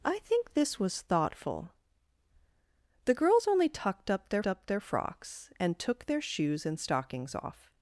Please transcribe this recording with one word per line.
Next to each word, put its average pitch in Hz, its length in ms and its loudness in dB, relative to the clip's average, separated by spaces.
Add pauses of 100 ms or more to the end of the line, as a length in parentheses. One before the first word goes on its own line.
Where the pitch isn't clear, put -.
I 359 160 2
think - 360 0
this 294 240 2
was 190 240 -2
thoughtful. 160 680 -2 (1300)
The 247 80 6
girls 370 340 4
only 359 220 4
tucked - 400 -4
up 190 200 -2
their 208 160 0
up 190 200 -4
their 196 120 -2
frocks - 800 -6
and 175 220 0
took - 260 -4
their 294 160 0
shoes 151 420 -2
and 160 140 -2
stockings 131 560 -4
off. - 380 -10 (100)